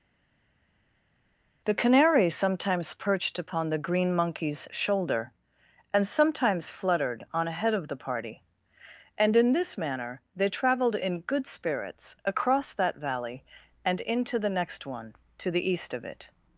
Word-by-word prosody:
The 210 -1 0
Canary 260 - +6
sometimes 185 -1 +3
perched 195 -2 -2
upon 165 -2 -4
the 155 - -1
Green 180 +3 -1
Monkey's 165 -3 -1
shoulder 170 - -1 0.6
and 200 0 +4
sometimes 240 - +4
fluttered 170 -11 -2
on 165 0 -1
ahead 215 +7 -1
of 185 -8 -3
the 140 - -6
party, 120 -4 -7 0.7
and 215 +1 +3
in 240 +2 +5
this 355 - +2
manner 130 -6 -6
they 195 +1 +1
traveled 255 0 +1
in 180 -4 -3
good 275 +7 -3
spirits - - -2
across 255 +8 +1
that 185 -3 -1
valley 130 -3 -6 0.4
and 180 0 0
into 240 +1 -2
the 210 -1 -1
next 175 -5 -1
one 115 -5 -11 0.2
to 185 - -1
the 175 +2 0
east 180 - 0
of - - -6
it. - - -12
185 Hz, 140 wpm, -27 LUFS, 160-225 Hz, 0.7 s, Canary